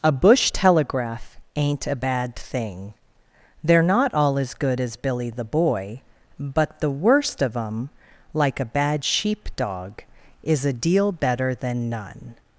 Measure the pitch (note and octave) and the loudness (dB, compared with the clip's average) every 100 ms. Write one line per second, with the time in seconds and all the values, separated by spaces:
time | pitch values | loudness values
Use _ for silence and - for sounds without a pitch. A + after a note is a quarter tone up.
0 | D#3 C3+ F#3 C4 - - F#3+ E3+ C#3+ C3 | 2 4 6 6 4 4 4 4 2 -2
1 | A#2 A#2 - - - - D3 C#3+ - C3+ | -4 -6 -10 -16 -10 -2 -2 -2 -4 -4
2 | C3 B2+ B2 - - C3 A2+ F2+ G2 - | -2 -2 -2 -8 -6 -4 -4 -8 -12 -16
3 | _ _ _ _ _ - D3+ E3+ E3+ G#3 | _ _ _ _ _ -6 4 4 6 2
4 | C#4 D3+ D3 C#3 B2+ - C#3 B2+ B2 - | 2 2 2 2 -4 -2 -2 0 -4 -4
5 | C3+ B2 A#2+ A#2 A2 D3+ E3+ G#2+ G2 A#2+ | -4 -2 -4 -6 -2 0 2 0 -4 -12
6 | - _ _ - C#3+ C#3+ D3+ - D3+ C#3 | -16 _ _ -10 -4 0 -2 -2 -4 0
7 | G3 C#4 C#4+ - C3 A#2 G#2+ A2 C3+ - | 4 4 2 -2 -2 -2 -4 -6 -6 -12
8 | - - - D3+ C#3+ - A#2 C#3+ C#3+ D3+ | -20 -20 -8 0 0 0 -4 0 0 0
9 | - - G#3 G#3 - - A2+ F#2 F#2 - | -2 -2 -2 -4 -6 -4 -4 -4 -10 -14
10 | - - - - - D3 C#3 B2 E3 F#3+ | -20 -20 -20 -10 0 0 0 0 2 2
11 | G3+ F3 C3+ B2 C3 B2+ B2+ A#2+ A#2 A#2 | 2 0 -2 0 -2 -2 -4 -2 -4 -6
12 | G2 - B2 A2+ _ | -8 -14 -16 -18 _